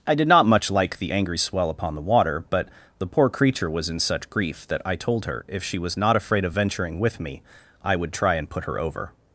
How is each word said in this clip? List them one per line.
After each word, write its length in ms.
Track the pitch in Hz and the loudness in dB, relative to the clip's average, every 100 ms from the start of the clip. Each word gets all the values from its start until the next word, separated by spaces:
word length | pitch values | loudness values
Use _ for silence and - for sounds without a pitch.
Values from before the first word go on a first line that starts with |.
| - | 0
I 80 | |
did 120 | 151 156 | 0 6
not 200 | 175 110 | 6 8
much 240 | 107 - | 4 4
like 260 | 98 92 - | 2 2 -2
the 160 | 92 | -2
angry 280 | 98 92 85 | 0 0 -2
swell 340 | - 95 85 | -4 -2 -2
upon 240 | 80 82 | -2 -6
the 80 | 76 | -6
water, 420 | 80 117 78 73 - | 2 2 2 -2 -2
but 180 | 92 - - - _ | -2 -2 -12 -20 _
the 80 | 92 | -4
poor 240 | - 131 | 2 2
creature 380 | - 135 127 87 | 4 2 2 -2
was 200 | 82 82 | -2 -4
in 100 | 82 | -4
such 300 | - 82 - | -2 -4 -4
grief 380 | 110 87 - - | -2 -2 -6 -6
that 160 | 80 | -6
I 100 | 92 | -4
told 300 | 90 - 117 | -4 -2 -2
her, 180 | - 60 - | -4 -8 -8
if 160 | 98 | -8
she 160 | - 95 | -6 -4
was 180 | 85 95 | -4 0
not 180 | 107 | 2
afraid 300 | 113 - 104 | 2 2 0
of 80 | 90 | 2
venturing 480 | 90 101 - 87 82 | 0 0 -2 -6 -2
with 180 | 113 - | -2 -2
me, 240 | 78 67 _ - _ _ | -10 -10 _ -20 _ _
I 140 | 98 92 | -2 -2
would 160 | 85 | -2
try 240 | - 98 82 | 0 0 0
and 140 | 76 | -2
put 160 | - - | -6 -6
her 120 | 60 | -4
over. 340 | 82 - - _ _ | -4 -6 -12 _ _